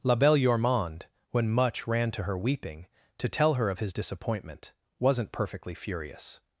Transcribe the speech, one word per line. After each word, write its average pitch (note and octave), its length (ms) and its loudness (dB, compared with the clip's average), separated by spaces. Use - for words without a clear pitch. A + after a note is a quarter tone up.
La B2 120 4
belle C#3+ 200 6
Yormande, A#2 680 2
when A#2 180 2
Much A#2+ 400 0
ran A#2 240 0
to G#2 120 -6
her F#2+ 140 -2
weeping, F#2 500 -4
to - 120 -2
tell D3+ 240 2
her B2 160 2
of F#2+ 100 -2
his G2+ 140 -2
disappointment, G2 800 -6
wasn't B2 320 2
perfectly F#2 420 -4
furious. - 680 -8